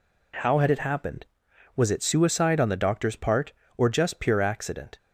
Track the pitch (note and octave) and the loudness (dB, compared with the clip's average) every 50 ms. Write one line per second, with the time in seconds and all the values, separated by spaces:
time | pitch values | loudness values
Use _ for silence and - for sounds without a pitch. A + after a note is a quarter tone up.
0 | _ _ _ _ _ _ - - - A#2+ C#3 D3+ C#3+ C#3+ D3 - - C3+ C#3+ C#3+ | _ _ _ _ _ _ -12 -4 0 0 2 2 4 2 2 0 0 -6 -6 -4
1 | - D2+ - - - _ _ _ _ _ _ _ - _ _ - B2 G#2 G2 - | -6 -10 -10 -10 -16 _ _ _ _ _ _ _ -20 _ _ 0 2 2 0 -2
2 | - - - D#3 E3+ E3+ - - E3+ D#3+ D#3+ D3+ B2+ G#2+ F#2+ F#2 G2 F#2+ G#2+ - | -2 0 2 2 2 2 2 0 0 2 2 2 2 0 0 0 0 0 0 0
3 | - A2+ A2 - - - A2 B2+ C#3+ - _ _ _ _ _ - B2 A#2+ A2+ D#3 | -2 -4 -4 -4 -2 0 0 0 0 -4 _ _ _ _ _ 0 0 2 2 2
4 | E3 F3 - _ - A#2+ A2 G2+ G2 G2+ G#2+ - - - - - C#3+ - - _ | 0 -2 -2 _ 0 0 2 2 2 0 -2 -6 -8 -10 -8 -10 -10 -14 -20 _
5 | _ _ | _ _